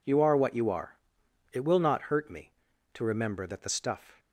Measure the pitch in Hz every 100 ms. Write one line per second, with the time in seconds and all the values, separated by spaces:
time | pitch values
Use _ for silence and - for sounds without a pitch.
0 | - 139 151 147 131 117 113 87 80 _
1 | _ _ _ _ _ 127 147 180 160 123
2 | - 151 147 82 - _ _ _ _ -
3 | 113 110 113 98 90 95 - - 127 101
4 | - - _